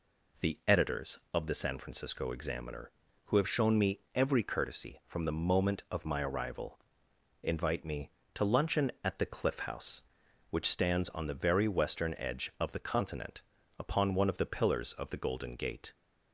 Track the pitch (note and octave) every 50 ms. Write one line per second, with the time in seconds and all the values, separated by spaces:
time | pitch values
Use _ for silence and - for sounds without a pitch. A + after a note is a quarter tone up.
0 | _ _ _ _ _ _ _ _ - E2 D#2 - _ - G#2 F2+ D2+ - B1 A1
1 | - - - - _ _ - E2+ D#2+ D#2 D2+ - - C2+ C2 C2 - - C#2 -
2 | - - - - C#2 B1+ B1 B1+ D2 D2 B1 B1 A#1+ A#1+ A1+ A1+ A1+ - _ _
3 | _ _ _ _ _ - - G2+ F#2+ - - - A2 A2+ A2+ G#2+ G#2 G2 G2 -
4 | _ _ - - C3+ C#3 C#3+ B2 - - - - C#2 - - - - - - -
5 | _ _ - F2 D#2+ D#2 D#2 D#2+ E2+ F2+ F#2 F#2+ F#2+ G2+ G2+ - - _ F#2 E2+
6 | - D#2+ D2 - C#3+ C#3 C3+ C3 B2 B2 A#2 - A2 G#2+ - _ _ _ _ _
7 | _ _ _ _ _ _ _ _ - - E2 D#2+ E2 D#2+ E2 E2 - D#2+ D2+ D2
8 | C#2+ - _ _ _ _ _ - G#2+ G2+ A2 C3 D#3 D#3+ - D3+ C#3+ B2+ - _
9 | - - - - F#2+ - - - - D#2+ - - - - A1 A#1 - - - -
10 | _ _ _ _ _ _ _ _ _ _ - E2 - - - - F#2 F2 F2 F2+
11 | F2+ - - E2+ D#2+ D2 D2 C#2 - F2 F2 G2 G#2+ A2 F#2+ E2+ D2+ - - -
12 | E2+ E2 D#2 - B1+ B1+ B1 B1+ - - _ _ E2 D#2+ - - _ - - A#2+
13 | G2+ - - C2 A1 - _ - - _ _ _ _ _ _ - - - - -
14 | G2 G2 F#2+ F#2+ G2 G2 F#2 - F#2+ - - - A#2 G2+ D2 A#1 A#1 - - -
15 | C#2+ - - - - C#2 B1+ C2 B1+ B1 A#1+ - C2+ B1 A#1 - - - - _
16 | _ _ _ _ _ _